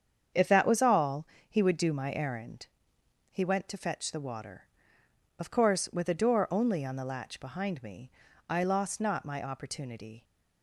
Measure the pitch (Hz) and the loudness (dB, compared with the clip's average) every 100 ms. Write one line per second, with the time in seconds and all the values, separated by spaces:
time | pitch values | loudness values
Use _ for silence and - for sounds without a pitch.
0 | _ _ _ - 180 196 - 226 254 196 | _ _ _ 0 6 6 6 4 6 6
1 | 143 143 - - _ 220 185 165 165 143 | 4 -2 -8 -20 _ 4 4 4 0 0
2 | 135 - 143 120 117 - - _ _ _ | -2 -2 -4 -4 -10 -14 -18 _ _ _
3 | _ _ _ - 180 190 - 196 175 - | _ _ _ -4 0 0 -2 -6 -6 -4
4 | - 160 135 113 104 92 _ _ _ _ | -6 -6 -6 -8 -10 -16 _ _ _ _
5 | _ _ _ _ 165 - 220 190 - 175 | _ _ _ _ -4 4 4 4 -2 -4
6 | 175 165 233 226 185 196 240 175 135 131 | -2 2 2 2 2 0 0 0 -4 -6
7 | 131 131 - - 135 180 196 156 113 92 | -6 -8 -10 -12 -12 -6 -4 -4 -10 -14
8 | 127 _ _ _ - 165 185 196 196 - | -18 _ _ _ -4 -2 0 0 -2 -4
9 | 214 170 - 143 135 135 135 - 131 113 | -2 -2 -6 -8 -8 -8 -10 -8 -8 -10
10 | 110 113 _ _ _ _ | -14 -16 _ _ _ _